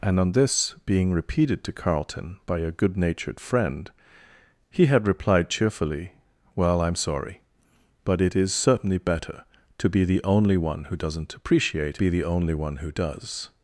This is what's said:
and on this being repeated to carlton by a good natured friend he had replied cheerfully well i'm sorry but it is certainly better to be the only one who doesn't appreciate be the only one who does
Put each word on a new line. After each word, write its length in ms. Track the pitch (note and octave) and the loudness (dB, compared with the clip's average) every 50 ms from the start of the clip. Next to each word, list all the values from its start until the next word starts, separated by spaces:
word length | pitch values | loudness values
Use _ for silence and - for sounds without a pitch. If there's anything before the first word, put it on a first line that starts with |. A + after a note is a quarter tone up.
| - | 0
and 160 | F#2+ F#2 F#2 | 2 2 2
on 120 | F#2 F2+ | 2 2
this 440 | F#2 B2+ C#3 C3+ - - - - - - _ | 4 2 2 2 0 -2 -4 -4 -8 -10 _
being 260 | - G2 F#2 F#2 F#2 | 0 2 2 2 2
repeated 520 | F2+ E2 - - - D#3 D#3 C#3 G2+ - - | 0 0 -2 -2 0 0 2 2 0 -4 -4
to 80 | - | -12
carlton 680 | - - - F#2+ E2 D2+ D2 - - - - E2 F#2 - _ | -12 -4 -2 0 0 0 -2 -6 -10 -12 -12 -12 -14 -14 _
by 140 | - F2+ E2 | -4 -4 -2
a 120 | E2 E2 | -2 -4
good 260 | E2 - G#2+ F#2+ F#2 | 0 0 0 0 2
natured 420 | G2 F2+ E2+ E2 - - - - - | 2 0 0 0 -2 -6 -10 -10 -10
friend 520 | - - - B2 G#2+ D2 C2+ - - - _ _ _ _ - - - - - - _ _ _ _ _ _ | -6 -2 0 0 0 0 -4 -6 -12 -16 _ _ _ _ -20 -20 -20 -20 -20 -20 _ _ _ _ _ _
he 180 | - - F3+ | 2 2 4
had 200 | C#3 C#3+ B2 G#2+ | 4 4 4 4
replied 420 | G2+ F#2+ - - G#2 G2 F2 F2 - | 2 0 0 2 4 4 4 4 0
cheerfully 640 | - - A2 A2 - - E2+ D2+ D2+ D2 F2 F2+ _ _ _ _ _ _ _ _ _ | -2 0 0 0 0 -2 -4 -2 -2 -6 -8 -12 _ _ _ _ _ _ _ _ _
well 260 | - F2+ F2 F2 F2 | 0 2 2 4 2
i'm 140 | E2+ E2+ F2 | 2 0 -2
sorry 460 | - - - D2+ C#2 - - - - _ _ _ _ _ _ _ _ _ _ _ _ _ | -2 -2 -2 -4 -4 -6 -8 -12 -16 _ _ _ _ _ _ _ _ _ _ _ _ _
but 160 | - F#2 E2+ | 0 2 4
it 160 | F#2+ F2+ - | 2 2 4
is 180 | F#2+ F#2+ F#2 - | 2 0 2 0
certainly 440 | - - C3+ B2+ - - G2 F#2 | 0 2 2 2 2 0 -2 -2
better 460 | F2+ _ F2+ E2+ D#2+ - - - - - _ _ _ _ _ _ | 0 _ -2 -2 -2 -4 -10 -14 -14 -18 _ _ _ _ _ _
to 120 | - - F#2+ | -2 -2 2
be 140 | F2+ G2 F#2 | 4 4 4
the 180 | F2 F#2 F2 - | 4 2 0 2
only 340 | F#2+ G2 G#2+ G#2+ G2+ F#2+ | 2 4 4 4 4 2
one 280 | F2+ E2 D#2+ D2+ D2+ D2 | 2 0 -2 -4 -6 -8
who 100 | - F2+ | -10 -8
doesn't 400 | D#2+ - D#2+ D#2 D#2+ D#2 - - | -6 -6 -6 -6 -6 -8 -10 -14
appreciate 680 | - _ - F3 D#3+ - - - E2 D2+ D2 C#2+ | -14 _ 2 2 2 2 0 -2 -4 -4 -4 -2
be 140 | - G2+ F2+ | 0 0 2
the 160 | F2 F2+ - | 2 0 0
only 300 | E2+ F2 F2 F2 E2 D#2+ | 0 0 0 0 0 -2
one 220 | D2+ D#2 D2+ D2 | -2 -4 -6 -6
who 140 | C#2 D2+ D#2 | -8 -10 -8
does 600 | D2+ - F2+ D#2 - - - - - - - - _ _ | -4 -4 -4 -4 -6 -10 -14 -12 -12 -12 -14 -14 _ _